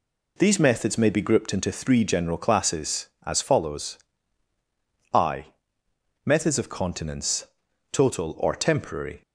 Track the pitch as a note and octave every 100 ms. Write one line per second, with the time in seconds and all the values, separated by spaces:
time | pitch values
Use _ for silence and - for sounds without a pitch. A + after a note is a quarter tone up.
0 | _ _ _ _ G3 G3+ D3 A2+ A2 -
1 | A2 G#2 G2 A2 - G2 G2 - - B2
2 | G#2+ F2+ E2+ E2+ - G#2 - D#2+ D2+ -
3 | - _ - - - B2+ D#2+ D2 - -
4 | _ _ _ _ _ _ _ _ _ _
5 | _ A2 E2 C2+ - _ _ _ _ _
6 | _ _ - D#3 E3 B2+ - - F2+ E2+
7 | D#2 C#2+ - - - _ _ _ _ -
8 | C3+ - E2 - E2 - - - - D#2+
9 | C#2+ - _